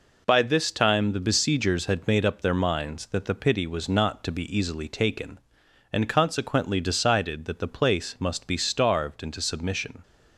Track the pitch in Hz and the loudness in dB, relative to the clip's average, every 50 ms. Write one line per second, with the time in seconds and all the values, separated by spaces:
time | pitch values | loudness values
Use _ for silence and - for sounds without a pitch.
0 | _ _ _ _ _ - 123 123 120 120 151 160 160 - - - 120 107 107 104 | _ _ _ _ _ 4 6 6 6 4 2 0 0 -2 0 4 4 6 6 4
1 | 104 104 101 98 92 110 101 - - 151 151 135 110 98 90 87 - - 98 87 | 4 2 0 0 0 2 2 2 2 2 0 2 2 2 2 2 2 0 -2 0
2 | - - 107 104 98 101 - - - 92 90 92 92 90 82 76 73 76 78 82 | 2 2 2 2 2 0 -2 0 0 0 2 2 2 2 0 -2 -4 -6 -8 -12
3 | - _ - 98 - - 98 - - 139 123 101 87 82 82 85 - - 95 104 | -10 _ -6 -4 -2 -4 -6 0 0 0 0 0 -2 -4 -6 -6 -2 0 2 2
4 | 107 98 - - - - 82 87 85 - 98 104 95 87 80 78 78 78 - - | 2 0 -2 -4 -8 -6 -4 -4 -6 -2 -2 -2 -2 -2 -4 -6 -8 -10 -2 -2
5 | 110 110 - - - - - - _ _ _ _ _ _ _ _ _ _ - 107 | -2 -2 -2 -6 -12 -14 -14 -20 _ _ _ _ _ _ _ _ _ _ -2 -2
6 | 110 107 - 151 160 160 - - - - - 135 85 85 101 95 87 92 85 - | -2 2 2 2 2 2 0 -4 -4 0 0 0 0 0 -2 -2 0 0 -2 2
7 | - 120 117 107 90 85 76 80 82 - 85 - - 85 - - 147 131 104 85 | 2 4 2 2 0 -2 -8 -8 -8 -8 -6 -6 -6 -8 -2 0 2 2 2 0
8 | - - - - 92 90 85 - - - 92 85 - - - - 127 117 98 80 | -2 -8 -8 -4 -4 -4 -4 -4 -6 -4 -4 -2 -2 -4 0 2 2 2 2 0
9 | 76 73 - - - 80 76 - - - - 78 80 92 95 - - - - 95 | -2 -4 -8 -10 -10 -10 -8 -6 -6 -6 -6 -4 -4 -4 -4 -4 -6 -10 -12 -18
10 | - _ _ _ _ _ _ | -20 _ _ _ _ _ _